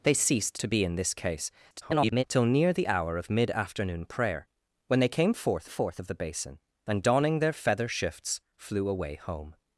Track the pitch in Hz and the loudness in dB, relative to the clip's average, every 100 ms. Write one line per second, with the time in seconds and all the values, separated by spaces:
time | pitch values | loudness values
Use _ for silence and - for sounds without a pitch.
0 | - 139 - 127 - - 107 110 90 87 | 2 2 4 2 0 -4 0 2 2 0
1 | 95 - 92 80 - _ - - - 156 | -2 -2 -4 -4 -8 _ -20 -20 -2 2
2 | 113 120 131 135 117 135 175 175 - 92 | 2 2 2 2 4 4 4 2 0 0
3 | 82 85 - 107 120 - 98 - 98 85 | 0 -4 -2 0 2 0 -4 -4 -4 -4
4 | 85 - 113 78 - _ _ _ _ 127 | -8 -2 -2 -2 -8 _ _ _ _ 2
5 | 127 - 175 233 - 87 - - 104 - | 4 4 2 2 -2 -2 -4 -4 -4 -4
6 | 90 92 82 73 67 71 _ _ - 104 | -8 -6 -6 -6 -10 -14 _ _ -4 0
7 | 117 131 151 160 156 151 - 104 117 - | 4 4 2 2 0 0 0 0 -2 -2
8 | 90 - - - _ _ - 101 98 95 | -4 -4 -8 -8 _ _ -4 -2 0 -2
9 | 78 76 - 78 76 - _ | -4 -6 -8 -8 -10 -18 _